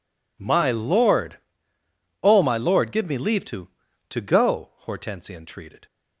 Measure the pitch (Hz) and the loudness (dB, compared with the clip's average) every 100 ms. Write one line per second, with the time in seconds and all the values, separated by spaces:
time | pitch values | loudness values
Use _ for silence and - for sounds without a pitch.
0 | _ _ _ _ 104 160 147 117 113 196 | _ _ _ _ 0 2 2 -2 0 2
1 | 233 143 80 - _ _ _ _ _ _ | 4 2 -2 -14 _ _ _ _ _ _
2 | _ _ 196 214 143 113 131 190 113 214 | _ _ 4 6 4 0 2 0 0 -2
3 | 180 131 165 214 - 98 90 _ _ _ | -4 -4 -2 -2 -4 -10 -10 _ _ _
4 | _ - 98 190 240 87 - _ - 101 | _ -8 2 2 4 -2 -8 _ -10 -8
5 | - 95 - 90 80 - 80 - - _ | -8 -10 -12 -14 -14 -16 -16 -20 -20 _
6 | _ _ | _ _